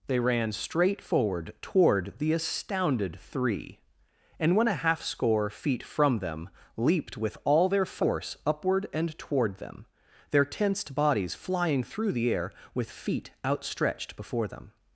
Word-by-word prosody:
They 130 -2 +1
ran 120 -2 +2
straight 175 - +1
forward 90 -8 0
toward 100 - +4
the 155 +2 +1
astounded 160 - -1
three, 125 -6 -3 0.6
and 165 +3 +4
when 225 +3 +5
a 200 -7 0
half 165 -1 +2
score 105 -2 +1
feet 130 +1 -2
from 145 -6 +2
them, 80 -1 -6 0.3
leaped 155 +8 +1
with 110 0 -3
all 160 +6 +5
their 195 0 +3
force - - -2
upward 185 +7 +1
and 160 0 -2
toward 120 -9 0
them, - - -12 0.5
their 140 -1 +6
tensed 195 0 -2
bodies 140 - +2
flying 175 -8 0
through 215 - -2
the 120 -1 +1
air - - -2 0.2
with - - -2
feet - - -5
outstretched - - -1
before - - -3
them. - - -14
145 Hz, 150 wpm, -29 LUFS, 110-175 Hz, 0.6 s, their